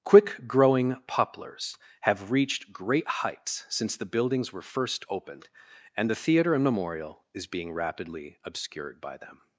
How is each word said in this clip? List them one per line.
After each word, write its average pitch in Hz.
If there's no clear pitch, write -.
Quick 202
growing 127
poplars -
have 98
reached 135
great 127
heights -
since -
the 110
buildings 123
were 92
first -
opened, 80
and 110
the 110
Theatre 165
and 139
Memorial 85
is 95
being 82
rapidly 82
obscured -
by 69
them. -